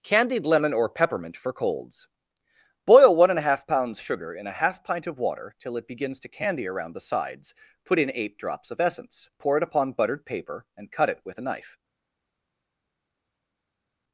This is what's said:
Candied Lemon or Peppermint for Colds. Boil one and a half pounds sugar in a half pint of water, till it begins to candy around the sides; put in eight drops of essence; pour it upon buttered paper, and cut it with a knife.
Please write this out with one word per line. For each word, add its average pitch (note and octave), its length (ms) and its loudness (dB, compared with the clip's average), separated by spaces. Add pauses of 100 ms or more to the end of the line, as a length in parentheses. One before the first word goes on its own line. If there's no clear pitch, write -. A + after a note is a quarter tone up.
Candied A3 440 0
Lemon D3+ 260 4
or A2+ 160 2
Peppermint F2+ 480 -2
for B2+ 160 -8
Colds. C#2 540 -6 (800)
Boil A#3 280 10
one F3 140 8
and F3+ 80 0
a D3+ 100 -2
half C#3 200 0
pounds B2+ 320 -2
sugar E2+ 340 -8
in G2 140 -10
a G2 40 -8
half E3+ 320 -2
pint F3 220 -6
of D3+ 140 -8
water, G2+ 400 -4
till A#2+ 180 -8
it A#2 100 -10
begins C3 340 -8
to - 80 -18
candy E3+ 380 -4
around E2+ 280 -6
the F#2 80 -12
sides; C#2 520 -6 (300)
put F3+ 160 0
in C3+ 120 0
eight G#2+ 260 -8
drops - 340 -8
of - 80 -8
essence; - 480 -4 (100)
pour C#3+ 200 -2
it D#3 60 0
upon C3+ 280 -2
buttered A#2+ 320 -2
paper, - 420 -10 (120)
and G2+ 120 -18
cut C#3+ 200 0
it - 160 -8
with F#2 120 -14
a A2+ 40 -14
knife. - 360 -10 (2250)